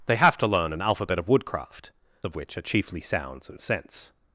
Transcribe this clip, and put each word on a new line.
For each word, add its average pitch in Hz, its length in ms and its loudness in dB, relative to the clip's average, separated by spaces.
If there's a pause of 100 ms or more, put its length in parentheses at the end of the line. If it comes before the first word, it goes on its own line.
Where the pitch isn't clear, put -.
They 117 80 4
have 160 240 6
to 117 80 2
learn 85 260 2
an 80 80 -4
alphabet 98 380 2
of 85 80 -4
woodcraft, - 640 0 (320)
of 85 120 -8
which 73 220 -8
are - 40 -8
chiefly - 380 -2
sounds 67 480 -6
and - 120 -18
scents. - 520 -6 (220)